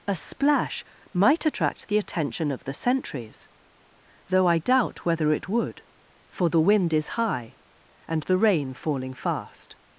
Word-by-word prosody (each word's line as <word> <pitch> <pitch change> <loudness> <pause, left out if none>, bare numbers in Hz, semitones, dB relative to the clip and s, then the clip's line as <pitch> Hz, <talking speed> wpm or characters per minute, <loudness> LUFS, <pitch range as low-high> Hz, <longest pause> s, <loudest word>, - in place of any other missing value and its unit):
A 200 - +1
splash 285 - +1 0.3
might 210 - +4
attract 310 - -1
the 210 - +2
attention 160 -6 -2
of 135 - -6
the 135 - -5
sentries, 145 - -3 0.8
though 185 0 +3
I 170 -1 +4
doubt 250 +9 +1
whether 165 -3 +2
it 155 - -2
would, 230 +4 -2 0.4
for 175 -2 0
the 165 - +3
wind 180 -1 +4
is 155 -1 +1
high 205 - -2 0.5
and 160 -2 -2
the 185 0 +2
rain 165 -11 +2
falling 130 -1 -4
fast. - - -5
170 Hz, 150 wpm, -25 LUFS, 150-210 Hz, 0.8 s, might